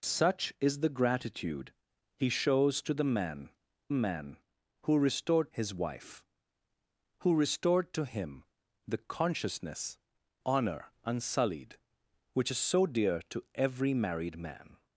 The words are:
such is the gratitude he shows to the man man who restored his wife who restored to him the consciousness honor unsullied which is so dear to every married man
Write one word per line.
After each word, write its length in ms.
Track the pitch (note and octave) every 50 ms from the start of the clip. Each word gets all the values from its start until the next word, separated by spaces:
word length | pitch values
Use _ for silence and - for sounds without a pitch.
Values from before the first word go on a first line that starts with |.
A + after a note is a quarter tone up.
| -
such 500 | - - - D#3 F3 F#3+ - - - - _
is 200 | C#3 C#3+ C#3 C#3+
the 100 | D3 D#3
gratitude 840 | C#3 B2 B2 A#2+ B2+ B2+ - A2+ - - - E2 D2+ C#2 B1+ - _ _ _ _ _ _ _ _ _
he 120 | _ C3+ B2+
shows 520 | - - - D3 C3+ C3+ C#3 C#3+ C3+ - -
to 100 | - D3
the 100 | C#3+ D3
man 480 | C#3 B2 G#2 F#2 E2 D2+ C#2+ C#2 - _ _ _ _ _ _ _ _
man 480 | D3 C3+ A#2 G2 E2+ D#2 C#2+ C#2 C2+ - _ _ _ _ _ _ _ _ -
who 140 | - D3+
restored 560 | D3 C#3+ C#3 - - - - E3 D#3+ D#3 -
his 200 | _ - A2+ G2
wife 540 | G2 F2 F2 D#2+ C#2 - - - - - _ _ _ _ _ _ _ _ _ _ _ _ _ _ _ _ _ _ _ _
who 160 | - F3+ E3+
restored 580 | D#3 D3 C#3+ - - - F3 F3+ F3+ F3 - -
to 120 | D#3+ D3+
him 380 | B2 - G#2+ F2+ D2+ C#2 - - _ _ _ _ _ _ _ _
the 100 | - A2+
consciousness 1000 | - _ _ - - E3 F3 E3 - - G2 - - - D#2+ - - - - - _ _ _ _ _ _ _ _ _ _
honor 400 | B2+ C3+ C3+ A#2+ G2 D#2+ C#2 - - _ _ _
unsullied 720 | A#2 A#2+ B2 - - - C#3+ B2 G#2+ E2+ D2 B1+ - - _ _ _ _ _ _ _ _ _ _ _
which 180 | _ B2+ B2 -
is 80 | C3
so 300 | - - - - F#3 F#3+
dear 340 | E3+ B2 A2+ G#2 G2 F2 E2 - _
to 140 | - A#2 - _ _
every 380 | - C3 C3+ B2+ B2+ C3+ C#3 C3+
married 440 | B2+ G#2+ F#2 E2+ E2 E2 F2 E2
man 400 | E2 E2 D#2 - - D#2+ D2 C#2+ _ _ _ _